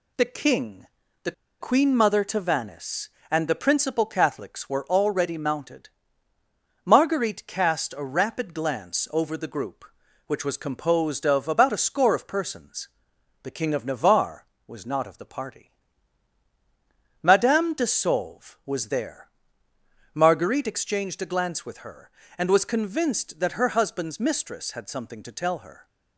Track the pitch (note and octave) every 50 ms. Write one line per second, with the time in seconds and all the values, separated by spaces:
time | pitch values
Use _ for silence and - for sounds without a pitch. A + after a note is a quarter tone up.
0 | _ _ _ - B3 A#3+ - - - D4 C4 F3+ B2 A2 G2 F#2+ G#2+ _ _ _
1 | _ _ _ _ _ F3 - _ _ _ _ _ - - B3 C4 C#4+ C#4 C4 A#3+
2 | A3 G#3 G3+ G#3 G3+ G3+ - G#3+ F3+ F3 D#3 C3 A2+ G2+ E2+ - - - - -
3 | - - _ _ _ _ D#3 E3 D#3+ D3 D#3+ - - C4+ D4+ C#4 - C4+ - -
4 | G#3+ - - F#3+ E3+ D3 - - G#2 F#2+ - - - _ C3+ C#3 C3+ - F3+ F#3+
5 | G3+ G#3 G3 F3+ F3 F3 E3+ D#3+ D3+ D3+ D3+ D3 C3+ - C3+ C3 - - _ _
6 | _ _ _ _ _ _ _ _ _ _ _ _ _ _ _ _ _ F3+ G3+ C4
7 | E4 D4 E4 C#4 A#3 A3 F#3+ - _ - - F#3+ F#3 E3 D#3+ - - - - C#3
8 | D3 C3 C3 E3 G3 A3+ - - A#3 F#3 D3+ D#3 D#3+ D#3 C3+ G#2+ F#2 F2 - -
9 | - - - D#3+ E3 C#3 D#3+ C#3+ D#3 C3+ - C#3+ B2 G2+ - _ - - _ _
10 | _ _ _ _ _ _ D3+ C#3 - C#3+ C3 - - D3 C3 - - E3 E3+ E3
11 | D#3+ D#3 C#3 - - D3+ C#3+ C#3 B2+ D#3 D#3 F3+ B3+ C#4 G#3+ F3+ - - _ C#4+
12 | C4+ A3+ E3+ C3+ - - - G3 F3+ - - F2 C#2+ - - - - _ _ _
13 | _ _ _ _ _ _ _ _ - C3 _ - D#3+ D#3 D3+ C#3+ A#2 C3 C3+ A2
14 | C3 F#3 A3 F#3+ A2 E2+ D#2 - _ _ _ _ _ - A#2+ G#2+ G2 A#2 C#3 C#3
15 | B2 G#2+ - _ G#2+ _ - - C3+ C3 - - _ _ _ _ _ _ _ _
16 | _ _ _ _ _ _ _ _ _ _ _ _ _ _ _ _ _ _ _ _
17 | _ _ _ _ - E3+ F#3+ G3 A3 B3+ D4 D#4+ E4+ E4+ D#4 - B3 - - -
18 | - F3+ C#3+ A2+ F#2 E2 E2+ - - - - _ _ - C#3 B2+ G#2+ G#2+ C#3 B2+
19 | A2 F2 D2+ - - _ _ _ _ _ _ _ _ _ _ _ _ _ _ _
20 | _ _ _ D3+ D#3 D#3+ E3 C3+ E3+ F#3 B3 C#4+ C4 A3+ - - - - G#3 G3+
21 | G3+ F#3+ - - F#3 D#3+ F3+ F3+ F3+ F3+ E3 - - A#2+ - - - A2 D#2+ D2
22 | - _ _ _ - - - - F3+ F3+ G3 G3 - - A#3 A3+ G#3+ G3 F#3+ D4+
23 | E4+ D#4 G#3+ - - - D#3+ D#3 F3+ F3 - F#3 B3 A#3+ - A3+ A3 - - -
24 | E3 D#3+ D3+ - A3 D#4 C#4+ - - - A2 D#2+ - - - B2+ G#2 - - C3+
25 | A#2 G#2 A#2+ A2 G2+ A#2+ G#2+ - F3 F3 F3+ C#3 G#2 E2+ C#2+ - - _ _ _
26 | _ _ _